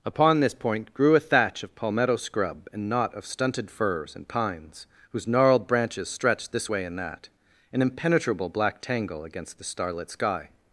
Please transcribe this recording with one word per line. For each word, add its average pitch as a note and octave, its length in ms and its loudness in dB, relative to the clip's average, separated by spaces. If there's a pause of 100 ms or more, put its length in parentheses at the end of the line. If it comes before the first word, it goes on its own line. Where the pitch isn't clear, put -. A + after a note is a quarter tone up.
Upon D#3 360 4
this C3+ 160 2
point A2 400 -4
grew D3 180 6
a D#3 60 6
thatch B2 420 2
of - 140 -14
palmetto A#2 400 0
scrub E2+ 580 -6
and G#2 160 -6
knot A#2 240 0
of G2+ 120 -14
stunted B2+ 440 -4
firs F2 460 -4
and - 120 -14
pines, F2 600 -6 (240)
whose A2 160 -6
gnarled B2+ 400 4
branches A#2 420 0
stretched - 420 0
this A2 200 -4
way G2 160 -2
and F2 120 -8
that, F2 320 -10 (440)
an C3 80 0
impenetrable B2+ 680 0
black G#2 320 -2
tangle F#2 440 -4
against E2 340 -12
the G2 60 -16
starlit F2 440 -6
sky. F#2 420 -4 (220)